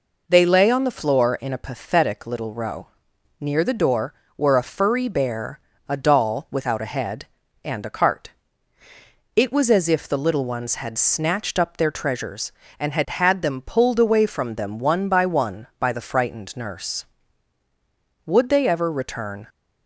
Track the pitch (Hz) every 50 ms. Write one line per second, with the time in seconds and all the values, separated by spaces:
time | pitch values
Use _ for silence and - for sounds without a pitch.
0 | _ _ _ _ _ _ 175 180 175 175 180 185 196 220 247 262 269 262 - -
1 | - 147 139 131 120 120 123 - 135 135 135 120 - - 123 - - - - 170
2 | 151 117 104 _ - 117 120 113 113 110 107 117 113 107 73 87 92 _ _ _
3 | _ _ _ _ _ _ _ _ 143 147 143 151 170 220 262 208 175 139 123 110
4 | 113 147 _ _ _ _ _ - 147 143 135 127 - - - - 196 208 240 254
5 | 254 247 175 143 135 127 113 110 110 127 139 _ _ _ _ _ _ - 143 143
6 | - 151 147 135 113 110 110 135 165 _ - 135 - 127 113 107 - 104 - 143
7 | 117 98 104 135 - _ _ _ _ _ _ _ _ 160 131 104 101 107 - -
8 | 170 139 82 - _ - _ _ _ _ _ _ _ _ _ _ - - - -
9 | - _ _ _ _ _ _ 220 254 - 240 285 269 226 226 190 160 165 165 147
10 | - - 147 135 139 165 156 143 131 123 120 120 120 117 - - 135 117 113 -
11 | - - - - 156 160 180 214 - - - 185 175 - _ - 165 156 - -
12 | - 147 127 - 113 92 92 110 - - _ _ _ - - _ 147 147 135 160
13 | 147 - - - 180 180 190 185 165 143 135 131 - - - 226 240 247 233 220
14 | 233 202 220 220 220 208 - - 131 117 110 110 104 101 104 113 123 147 165 185
15 | 196 196 185 180 185 185 170 147 123 107 92 104 120 - _ _ - 127 117 120
16 | - - - 131 123 110 - 113 101 - - 123 117 107 90 90 - - - -
17 | - _ _ _ _ _ _ _ _ _ _ _ _ _ _ _ _ _ _ _
18 | _ _ _ _ _ 156 170 226 254 254 285 285 277 220 170 165 170 165 156 139
19 | 127 - - 123 110 104 101 101 104 - _ _ _ _ _ _ _